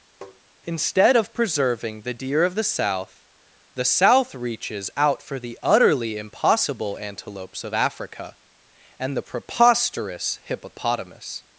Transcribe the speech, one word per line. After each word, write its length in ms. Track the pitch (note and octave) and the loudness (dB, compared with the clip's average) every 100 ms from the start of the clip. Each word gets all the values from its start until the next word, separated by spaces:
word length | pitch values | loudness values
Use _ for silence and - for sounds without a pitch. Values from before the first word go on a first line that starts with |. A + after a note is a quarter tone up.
| _ _ - _ _ _ - | _ _ -18 _ _ _ -8
Instead 480 | E3 - F#3+ G#3+ | -4 0 4 6
of 200 | B3+ G#3 | 4 2
preserving 680 | - A3 D3+ C3 A#2 A2+ G#2+ | -2 -2 2 0 0 -4 -6
the 120 | A2+ | -8
deer 320 | A#2+ C3 D3 | -6 -2 0
of 100 | F3 | 0
the 80 | F#3 | 0
South, 600 | G#3+ - G#2+ F#2+ F#2+ _ _ _ _ _ _ | -4 -2 -2 -2 -6 _ _ _ _ _ _
the 80 | - | -4
South 500 | B2+ - G3 B3+ C4 | -2 4 6 4 2
reaches 560 | C3 B2 A2+ - G#2 G2 - | -6 -6 -6 -6 -8 -6 0
out 240 | D3 C3 | 0 0
for 200 | - C3+ | -4 -8
the 180 | A#2+ A2+ | -6 -4
utterly 560 | C3+ A3 A3+ C#3 A#2 G#2 | 2 6 6 4 0 -4
impossible 800 | G#2 - D#3+ A3 - A#2 G#2+ G2 | -8 0 2 2 0 -2 -4 -4
antelopes 640 | G#2 G2+ - G2 F#2+ - | -8 -10 -12 -10 -10 -10
of 100 | G#2+ | -4
Africa, 600 | G#2+ C3+ - G2+ - F2+ - _ _ _ _ - _ | -2 -2 -4 -12 -10 -14 -14 _ _ _ _ -20 _
and 200 | C3+ C3 | -4 -4
the 60 | |
preposterous 1160 | - B2 - - A#3+ A3+ - - G2+ F2 - - | -4 -10 -8 4 6 6 -2 -4 -6 -6 -8 -8
hippopotamus. 1000 | - C3+ G2 - A#2+ A#2 F#2 F2 - - _ | -6 -8 -8 -4 -2 -2 -4 -14 -14 -14 _